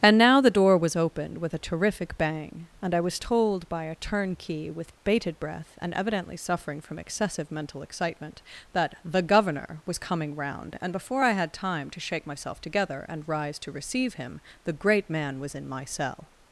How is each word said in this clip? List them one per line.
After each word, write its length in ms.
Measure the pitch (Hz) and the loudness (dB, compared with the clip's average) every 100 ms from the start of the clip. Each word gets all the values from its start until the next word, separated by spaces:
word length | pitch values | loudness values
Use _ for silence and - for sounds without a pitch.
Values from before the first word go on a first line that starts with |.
And 140 | 208 220 | 10 10
now 240 | 240 269 | 10 10
the 100 | 262 | 8
door 280 | 202 190 185 | 8 8 8
was 160 | 165 | 4
opened 420 | 170 165 - 156 165 | 2 0 -2 -8 -6
with 160 | 165 | -6
a 60 | 160 | -6
terrific 580 | - 165 208 - 170 - | -4 0 0 0 -8 -2
bang, 520 | 156 156 151 - 165 - | -2 -2 -10 -14 -18 -8
and 140 | 180 | 0
I 40 | 175 | 0
was 200 | 175 - | 0 -4
told 500 | - 233 220 190 175 | 0 2 2 0 -4
by 140 | 165 | -6
a 100 | 160 | -6
turnkey 760 | 160 - 208 190 175 - 156 160 | -8 -4 -2 -2 -4 -6 -6 -6
with 220 | 160 165 _ | -8 -12 _
bated 360 | - 226 180 156 | 0 2 0 -6
breath 380 | 151 160 160 - | -8 -8 -14 -8
and 160 | 175 | -4
evidently 440 | - 202 202 123 170 | -2 -2 -2 -4 -10
suffering 420 | - 175 - 147 | -2 -2 -2 -10
from 200 | - 160 | -10 -12
excessive 520 | - - 208 - 147 | -10 -4 -2 -2 -6
mental 320 | 156 147 139 | -8 -8 -10
excitement, 580 | 156 - 170 - 156 - - - - | -14 -4 -4 -4 -14 -16 -20 -20 -4
that 240 | 185 160 - | 0 0 -2
"the 180 | 170 185 | -2 0
Governor" 600 | 170 202 196 143 - 156 | 6 6 6 -4 -8 -12
was 120 | - 165 | -8 -8
coming 400 | - 170 151 147 | -4 -2 -2 -4
round, 400 | 143 - - - | -6 -6 -12 -8
and 140 | 180 | -6
before 320 | 180 - 262 | -6 -4 2
I 80 | 254 | 2
had 200 | 196 165 | 2 -2
time 380 | - 190 165 139 | -4 -4 -4 -6
to 100 | 165 | -10
shake 280 | - 165 156 | -6 -6 -6
myself 320 | 143 - - | -8 -8 -10
together, 460 | - 202 190 135 - | -4 -2 -2 -6 -8
and 200 | 160 151 | -10 -4
rise 300 | 151 147 147 | -2 -2 -6
to 140 | - | -10
receive 420 | 139 - 254 254 | -10 -4 -2 -2
him, 260 | - 123 78 - - - | -4 -10 -12 -18 -10 -8
the 60 | |
great 380 | 151 196 208 196 | 0 2 2 2
man 300 | 160 143 135 | -4 -4 -6
was 160 | 143 139 | -8 -10
in 120 | 139 | -8
my 160 | 131 | -10
cell. 460 | 135 - 135 - 165 _ _ | -8 -4 -4 -6 -18 _ _